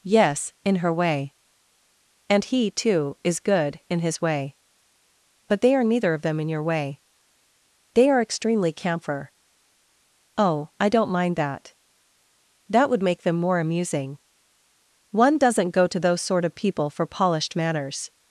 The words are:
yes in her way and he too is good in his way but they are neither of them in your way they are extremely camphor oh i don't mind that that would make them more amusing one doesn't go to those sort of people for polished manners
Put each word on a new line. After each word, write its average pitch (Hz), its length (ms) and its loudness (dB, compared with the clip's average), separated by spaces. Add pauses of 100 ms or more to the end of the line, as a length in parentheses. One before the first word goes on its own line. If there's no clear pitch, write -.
yes 185 500 2 (120)
in 196 120 2
her 170 140 0
way 160 420 -2 (960)
and 202 140 2
he 240 280 -2
too 160 520 -2
is 170 160 -2
good 165 400 0 (100)
in 175 100 -2
his 165 220 -4
way 147 360 -4 (880)
but 202 140 0
they 254 140 4
are 262 80 2
neither 220 320 2
of 156 80 -10
them 156 160 -2
in 156 100 -4
your 156 140 -4
way 151 380 -4 (920)
they 254 160 6
are 269 100 4
extremely 220 540 -2
camphor 151 580 -6 (1080)
oh 160 400 0
i 202 100 2
don't 220 220 2
mind 180 240 0
that 147 400 -6 (920)
that 240 220 2
would 220 140 0
make 180 180 0
them 170 140 0
more 175 240 0
amusing 160 580 -4 (920)
one 254 260 4
doesn't 226 320 2
go 180 160 4
to 180 140 -4
those 175 220 0
sort 180 240 0
of 165 100 -4
people 165 340 -2
for 165 160 -4
polished 165 500 -2
manners 160 540 -4 (220)